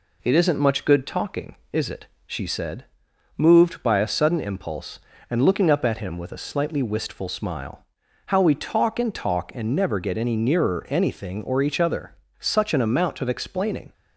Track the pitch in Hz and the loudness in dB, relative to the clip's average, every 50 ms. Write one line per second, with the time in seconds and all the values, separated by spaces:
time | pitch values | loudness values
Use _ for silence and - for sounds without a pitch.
0 | _ _ _ _ _ 120 131 165 170 180 151 - 127 139 139 - - - 143 135 | _ _ _ _ _ 2 2 4 4 2 2 4 2 2 2 2 4 4 4 4
1 | 123 - - 185 202 190 - - - - - _ _ _ - 165 147 - - - | 4 -2 -4 -4 -4 -4 -6 -10 -10 -10 -18 _ _ _ -4 -4 -2 -4 -8 -12
2 | - _ _ _ _ _ - - 98 90 - - 85 78 85 120 - _ _ _ | -14 _ _ _ _ _ -8 -6 -6 -6 -4 -4 -4 -6 -6 -8 -12 _ _ _
3 | _ _ _ _ _ _ _ - 147 165 175 170 175 170 - - _ 117 107 98 | _ _ _ _ _ _ _ 2 6 8 8 8 8 6 2 -4 _ 2 4 4
4 | 107 110 - - 156 156 175 160 90 101 98 90 - 82 78 73 - - - - | 2 0 0 0 2 2 2 0 -2 -4 -6 -6 -6 -8 -8 -8 -10 -12 -18 -18
5 | _ _ - - - _ 120 117 131 175 190 - 196 160 147 143 - 117 110 - | _ _ -20 -20 -8 _ 0 4 4 4 4 4 4 4 4 2 2 -2 -2 -2
6 | - 90 85 87 85 90 - - - - - 143 147 156 160 147 131 104 104 110 | -6 -6 -6 -6 -8 -8 -10 -12 -12 -6 -4 -4 -2 -2 -2 -2 -2 0 -2 -4
7 | - - - - 98 - - - 110 92 82 73 67 - - - _ _ _ _ | -4 -6 -8 -8 -8 -8 -6 -6 -6 -6 -4 -6 -8 -10 -12 -16 _ _ _ _
8 | _ _ _ _ _ - 196 190 185 165 143 - - - - 220 233 220 - - | _ _ _ _ _ 0 2 4 4 4 4 2 -2 -4 0 0 0 0 0 -2
9 | 240 233 - - - 101 90 87 85 - - 120 110 110 131 175 196 147 110 95 | -4 -4 -4 -4 -2 0 0 0 -2 -6 -8 -6 -2 -2 0 0 0 0 -2 -2
10 | 90 101 90 107 117 123 117 110 113 120 156 180 143 101 90 85 - - 135 165 | -2 -2 -2 0 0 0 0 0 2 2 2 2 2 0 0 -2 -4 -2 -2 0
11 | 196 135 90 - 101 90 92 104 - - 127 135 139 147 - - 170 165 131 80 | 0 0 -2 -6 -8 -8 -6 -6 -4 -2 0 0 0 0 0 0 0 0 0 -4
12 | - - - _ _ _ _ _ - - - 214 208 - - 139 117 107 117 165 | -6 -10 -20 _ _ _ _ _ -6 -2 0 0 0 2 0 0 2 2 2 0
13 | 180 156 - - 135 117 117 - - - - 180 196 220 98 90 - - _ _ | 0 -2 -2 -4 -4 -4 -4 -4 -8 -8 -6 -4 -4 -2 -4 -6 -10 -14 _ _
14 | _ _ _ | _ _ _